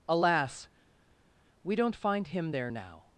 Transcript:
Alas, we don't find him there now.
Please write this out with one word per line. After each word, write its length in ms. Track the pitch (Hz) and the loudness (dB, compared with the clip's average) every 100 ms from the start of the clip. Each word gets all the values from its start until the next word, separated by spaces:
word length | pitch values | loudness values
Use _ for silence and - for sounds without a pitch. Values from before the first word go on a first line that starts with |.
| - | 2
Alas, 600 | 170 175 165 135 - - _ _ _ _ _ _ _ _ _ | 4 4 4 0 -6 -18 _ _ _ _ _ _ _ _ _
we 120 | 170 214 | -2 2
don't 200 | 233 - | 2 0
find 320 | 208 202 147 | -2 0 -2
him 240 | 175 165 | -2 -2
there 200 | 143 123 | -2 -4
now. 360 | 113 92 80 - | -6 -10 -16 -20